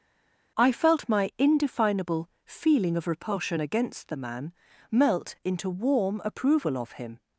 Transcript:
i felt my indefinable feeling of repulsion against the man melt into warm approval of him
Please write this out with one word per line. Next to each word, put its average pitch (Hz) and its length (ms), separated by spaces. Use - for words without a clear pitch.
i 247 140
felt 320 380
my 202 280
indefinable 208 920
feeling 202 500
of 170 120
repulsion 175 520
against 208 520
the 151 80
man 127 340
melt 233 540
into 185 260
warm 208 540
approval 254 520
of 123 180
him 117 260